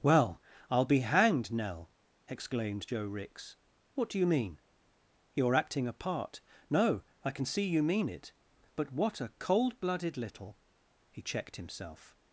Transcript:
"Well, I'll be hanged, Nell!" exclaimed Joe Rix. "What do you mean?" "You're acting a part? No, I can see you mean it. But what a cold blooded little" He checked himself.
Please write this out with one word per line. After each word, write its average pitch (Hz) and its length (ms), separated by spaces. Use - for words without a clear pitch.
"Well, 135 380
I'll 127 160
be 135 140
hanged, 139 520
Nell!" 98 400
exclaimed 107 600
Joe 107 220
Rix. - 500
"What 254 140
do 202 100
you 180 80
mean?" 113 320
"You're 127 200
acting 131 320
a 120 60
part? - 480
No, 160 320
I 135 60
can 135 140
see 202 220
you 165 160
mean 175 260
it. - 240
But 147 160
what 190 280
a 113 180
cold 233 420
blooded 175 360
little" 110 400
He - 120
checked - 340
himself. 85 580